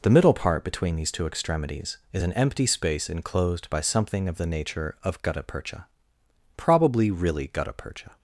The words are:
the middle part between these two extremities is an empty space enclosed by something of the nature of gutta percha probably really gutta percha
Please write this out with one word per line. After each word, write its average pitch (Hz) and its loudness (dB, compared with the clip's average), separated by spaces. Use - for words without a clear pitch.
the 104 4
middle 156 8
part 82 0
between 87 -2
these 78 -2
two 82 -4
extremities 76 -6
is 92 -2
an 87 0
empty 135 0
space 78 -2
enclosed 87 -2
by 78 -2
something 101 0
of 85 -6
the 87 -2
nature 78 -4
of - -4
gutta 78 -4
percha - -10
probably 127 4
really 82 0
gutta - -4
percha - -16